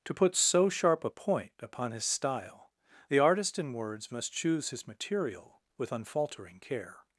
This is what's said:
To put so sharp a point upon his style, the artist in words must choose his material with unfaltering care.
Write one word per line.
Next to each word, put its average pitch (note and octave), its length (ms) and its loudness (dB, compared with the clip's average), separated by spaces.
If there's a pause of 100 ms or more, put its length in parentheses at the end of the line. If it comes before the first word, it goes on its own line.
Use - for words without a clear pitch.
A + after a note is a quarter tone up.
To - 80 -6
put F3+ 240 4
so F#3 340 4
sharp E3+ 340 2
a A2+ 60 -2
point A2+ 520 -2
upon A#2+ 320 -6
his A2+ 140 -6
style, - 680 -4 (380)
the C#3 100 4
artist F3+ 400 6
in C#3+ 140 -4
words G#2+ 380 -6
must A#2+ 220 -6
choose D#3+ 380 0
his - 160 -10
material A2+ 760 -6 (160)
with B2 140 -4
unfaltering A2 680 -4
care. G2+ 460 -8 (140)